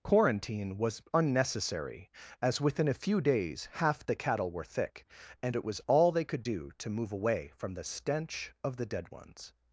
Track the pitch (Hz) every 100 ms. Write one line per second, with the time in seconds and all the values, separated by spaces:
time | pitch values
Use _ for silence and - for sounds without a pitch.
0 | - 202 185 104 - 107 98 98 113 -
1 | - 165 156 127 135 110 - 85 69 58
2 | 95 - - - 127 - 143 - 151 127
3 | - 208 143 123 85 67 - - 160 147
4 | - 120 143 113 90 87 80 - 95 -
5 | _ - - - 127 120 110 101 - 143
6 | 175 165 160 139 117 98 71 - 117 107
7 | 110 101 110 101 71 _ 101 90 - -
8 | - 151 160 - - _ 135 123 110 95
9 | 85 - - - - _ _